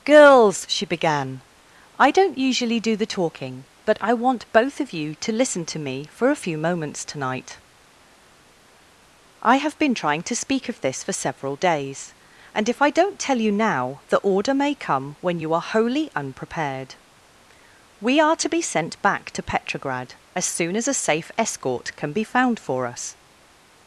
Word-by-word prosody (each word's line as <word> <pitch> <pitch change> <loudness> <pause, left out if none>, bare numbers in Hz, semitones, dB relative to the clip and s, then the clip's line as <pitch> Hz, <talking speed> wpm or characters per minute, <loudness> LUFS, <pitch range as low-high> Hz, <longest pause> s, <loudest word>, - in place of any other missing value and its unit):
"Girls," 280 -8 +9
she 205 - 0
began, 145 -7 -2 0.5
"I 255 - +7
don't 380 0 +4
usually 245 -3 +1
do 225 0 0
the 220 - -1
talking, 135 -10 -6 0.2
but 215 0 +2
I 235 - +2
want 245 -1 -1
both 235 +7 +3
of 290 -6 -4
you 155 -3 -6
to 225 - -4
listen 225 -6 0
to 160 - -6
me 140 0 -8
for 250 +4 +2
a 295 - -3
few 170 -4 -4
moments 160 -2 -4
tonight. 130 -4 -7 1.8
I 235 +4 +6
have 300 +1 -3
been 300 -6 +2
trying 155 -5 -1
to 240 - -4
speak 255 +1 -2
of 240 - -8
this 130 -2 -3
for 195 - -5
several 140 -4 -4
days, 140 -5 -2 0.4
and 215 +1 -1
if 245 +3 -2
I 285 - +7
don't 340 +6 +1
tell 270 -3 0
you 220 -1 +1
now 170 - -1
the - - +3
order 200 +7 +1
may 280 +1 +1
come 145 - -4
when 175 -1 -2
you 160 0 -6
are 170 +5 -1
wholly 245 +8 +1
unprepared. 135 -1 -7 1.0
We 255 +9 +4
are 315 +1 +4
to 340 - 0
be 335 0 -1
sent - - -3
back - - 0
to - - -7
Petrograd 125 -3 -5 0.2
as 180 -1 -1
soon 175 +4 -1
as 235 - -1
a 275 - +1
safe 155 +2 0
escort 130 - -3
can 150 -1 -6
be 215 - -1
found 250 0 +2
for 130 -7 -4
us." 120 +1 -8
205 Hz, 175 wpm, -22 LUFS, -, 1.8 s, Girls